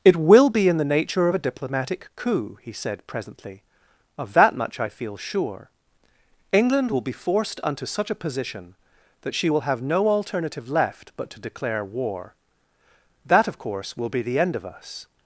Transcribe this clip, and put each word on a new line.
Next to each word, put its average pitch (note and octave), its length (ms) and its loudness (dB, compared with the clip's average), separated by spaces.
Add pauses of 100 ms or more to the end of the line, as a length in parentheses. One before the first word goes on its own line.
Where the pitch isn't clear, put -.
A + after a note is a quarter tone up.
"It F#3+ 120 10
will G3+ 340 8
be G#3+ 180 4
in E3+ 100 4
the D3+ 80 2
nature D#3 440 2
of F3 80 2
a F#3 80 -2
diplomatic C3 720 -4
coup," B2+ 460 -4
he A#2 100 -12
said G#2 340 -8
presently. G#2 580 -12 (540)
"Of G#2+ 160 -8
that G3 220 6
much - 240 -6
I A2 100 -4
feel G#2 280 -10
sure. C3+ 540 -6 (840)
England B3 400 2
will C3 80 0
be A#2+ 100 -6
forced G3 540 -2
unto D3 200 -4
such - 240 -6
a G#3+ 60 -4
position A#2+ 600 -8 (480)
that C3 120 -6
she E3+ 160 0
will D3+ 120 2
have B2 200 -2
no E3+ 280 0
alternative E3+ 600 -2
left C3+ 480 -2
but - 140 -10
to A2+ 100 -18
declare A2 420 -6
war. G2+ 520 -6 (920)
That, F3+ 220 6
of - 100 -8
course, G2+ 400 -8
will A#2 140 -4
be B2 100 -2
the B2 180 -2
end E3+ 160 0
of F#2 120 -8
us. - 400 -16 (180)